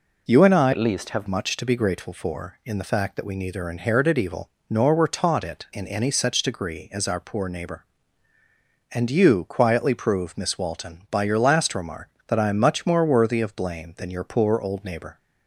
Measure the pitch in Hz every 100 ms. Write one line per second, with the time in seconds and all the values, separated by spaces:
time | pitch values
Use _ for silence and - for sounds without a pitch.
0 | _ _ - 120 196 185 131 135 117 92
1 | - 110 101 92 - - 123 120 104 90
2 | - 87 87 80 90 _ - 104 92 110
3 | 98 - 101 95 92 95 87 85 117 113
4 | 147 147 90 85 - _ _ 110 135 160
5 | 160 - 175 139 87 78 - 107 98 101
6 | 131 - 120 - - 117 92 80 82 101
7 | 98 90 - 110 92 87 85 82 _ _
8 | _ _ _ _ _ _ _ _ _ 120
9 | 120 151 190 98 80 - 117 117 139 123
10 | - 98 87 - 92 - 90 82 90 82
11 | 95 101 104 110 127 160 - 98 82 67
12 | - _ - 110 107 101 127 - - 170
13 | 160 123 113 117 107 - 90 82 82 85
14 | 92 90 - 123 107 113 98 98 98 82
15 | 78 - _ _